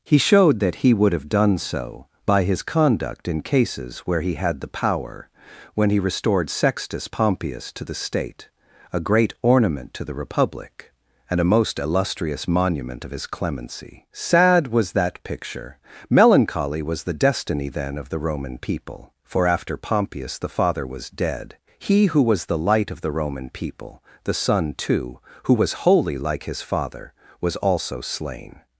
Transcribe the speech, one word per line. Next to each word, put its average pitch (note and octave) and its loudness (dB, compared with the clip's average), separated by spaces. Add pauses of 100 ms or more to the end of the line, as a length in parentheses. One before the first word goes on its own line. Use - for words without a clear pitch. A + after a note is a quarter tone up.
He - 4
showed E3+ 6
that F#2 2
he B2+ 4
would G2+ 4
have D2+ -4
done G#2 4
so, A#1+ -6 (180)
by G2+ 4
his F#2 0
conduct G2 0
in D#2+ -2
cases F2+ -2
where E2+ -2
he E2+ -2
had D#2+ -2
the - -8
power, B1+ -4 (460)
when G#2+ 2
he G2+ 2
restored F#2 0
Sextus - -2
Pompeius E2+ -2
to - -10
the D#2 -8
state, - -6 (440)
a F2 0
great G#2 2
ornament G#2 2
to - -8
the D2 -8
republic, C#2 -4 (360)
and F2+ 0
a F2 4
most A2+ 2
illustrious D#2 -2
monument E2 0
of C2 -10
his C#2 -8
clemency. - -8
Sad F3 4
was A2+ 0
that F2+ -2
picture, C2 -10 (320)
melancholy A#2+ 6
was D#2 -4
the F2 -4
destiny D2+ 0
then C#2 -6
of C#2 -10
the D#2+ -4
Roman C#2+ -4
people. - -8 (100)
For F2+ 0
after E2 0
Pompeius G2+ -4
the - -6
father E2+ 0
was B1+ -10
dead, C#2 -4 (240)
he G3+ 4
who D3+ 2
was A2+ 2
the E2 -2
light G2+ 0
of D#2 -10
the D#2 -4
Roman C#2+ -4
people, - -10 (220)
the G2+ -2
son F2 0
too, B1+ -2 (240)
who C3 4
was G#2 0
wholly A2+ 4
like D2 -4
his C#2+ -8
father, B1+ -6 (260)
was F2 -2
also E2+ -2
slain. A#1+ -10 (200)